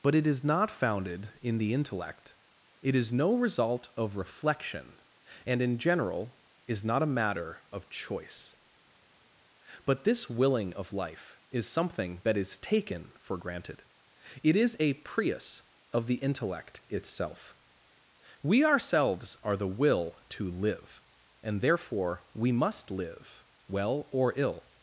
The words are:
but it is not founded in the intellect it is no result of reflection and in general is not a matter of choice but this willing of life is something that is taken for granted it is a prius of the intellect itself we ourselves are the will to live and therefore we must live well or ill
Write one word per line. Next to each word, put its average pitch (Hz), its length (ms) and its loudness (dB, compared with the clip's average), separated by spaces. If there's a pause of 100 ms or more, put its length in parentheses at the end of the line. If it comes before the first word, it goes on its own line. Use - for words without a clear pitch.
but 143 140 4
it 156 120 4
is 135 160 0
not 170 280 2
founded 101 580 -2 (120)
in 117 160 0
the 107 160 2
intellect 98 640 -4 (460)
it 135 140 2
is 117 160 2
no 151 240 2
result 123 600 0
of 107 220 -2
reflection 92 840 -4 (460)
and 123 160 0
in 123 160 2
general 123 560 0 (320)
is 107 180 -2
not 117 200 2
a 151 100 0
matter 95 480 -2 (100)
of 98 160 -10
choice - 680 -10 (1300)
but 135 200 2
this 240 260 2
willing 120 420 2
of 95 220 -8
life 85 440 -6 (120)
is 117 180 -2
something 92 540 -2
that 110 140 4
is 98 220 -2
taken 139 600 -2
for 92 200 -6
granted 87 460 -10 (580)
it 156 120 6
is 226 260 4
a 147 140 2
prius - 680 -2 (300)
of 117 140 0
the 123 100 2
intellect 110 720 -4
itself - 680 -6 (840)
we 226 220 4
ourselves 151 800 2
are 104 100 2
the 95 180 0
will 104 440 2 (140)
to 95 200 -4
live 95 540 -4 (360)
and 104 200 -4
therefore 104 640 0 (100)
we 120 160 0
must 147 400 0
live - 540 -8 (240)
well 101 420 -2
or 131 240 2
ill 101 300 -2 (180)